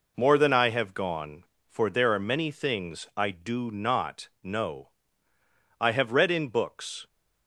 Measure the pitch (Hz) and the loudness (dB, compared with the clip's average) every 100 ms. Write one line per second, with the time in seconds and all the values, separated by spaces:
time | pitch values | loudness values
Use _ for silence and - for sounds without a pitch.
0 | _ - 127 147 147 127 120 117 101 95 | _ 0 4 6 6 6 4 0 -4 -4
1 | 92 82 76 76 _ _ _ - 107 107 | -4 -4 -8 -14 _ _ _ -2 0 2
2 | 123 104 101 143 160 143 143 110 87 78 | 2 2 -2 -4 -4 -4 -4 -4 -6 -12
3 | - - 101 87 92 120 120 104 110 123 | -12 -4 -4 -4 -6 -4 -4 -4 0 0
4 | 78 - - _ 95 107 98 69 69 _ | -2 -10 -20 _ -8 -4 -4 -6 -16 _
5 | _ _ _ _ _ _ _ _ 117 117 | _ _ _ _ _ _ _ _ 0 2
6 | 117 131 175 170 139 113 82 - - - | 2 2 2 0 0 -2 -2 -6 -14 -14
7 | - _ _ _ | -16 _ _ _